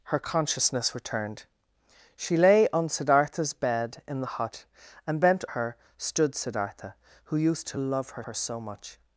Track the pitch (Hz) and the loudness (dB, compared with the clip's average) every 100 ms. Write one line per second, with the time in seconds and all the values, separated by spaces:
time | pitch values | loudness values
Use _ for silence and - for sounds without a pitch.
0 | - 147 - 170 147 - - 127 - 123 | -2 -4 0 -2 0 -2 0 0 -4 -6
1 | - 113 107 107 - _ _ _ _ _ | -6 -4 -4 -8 -16 _ _ _ _ _
2 | - - - 170 180 214 220 165 165 - | -20 -12 0 6 8 8 6 2 0 -2
3 | 143 139 147 - 151 - 127 117 117 - | 4 4 4 -2 -4 -2 0 0 -2 -8
4 | - 135 127 - 113 - - _ - - | -8 -6 -6 -4 -6 -6 -20 _ -20 -12
5 | - 156 180 185 - 123 117 - _ _ | -4 2 4 2 -2 -4 -6 -8 _ _
6 | - - 151 - 127 110 101 - 95 - | -6 0 0 0 -6 -4 -4 -8 -16 -16
7 | _ - - 156 160 160 - 139 135 135 | _ -20 -6 0 0 -2 -6 -6 -2 -4
8 | 131 - 117 110 - 117 110 101 - - | -4 -10 -10 -8 -8 -8 -10 -12 -16 -20
9 | _ | _